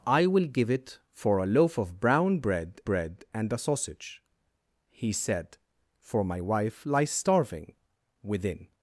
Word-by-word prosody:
"I 170 - +5
will 185 -1 +4
give 125 -4 0
it 130 0 -3
for 105 -3 +1
a 95 - 0
loaf 165 - +4
of 95 -6 -4
brown 165 - +4
bread 90 - -3
bread 90 -3 -3
and 110 0 -3
a 120 - -1
sausage," 140 +4 -4 0.7
he 115 - -4
said, 105 - -2 0.4
"for 105 - -2
my 90 -2 -4
wife 110 +3 -2
lies 145 0 +2
starving, 165 - +1 0.5
within." 100 -3 -5
110 Hz, 150 wpm, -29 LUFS, 95-145 Hz, 0.7 s, I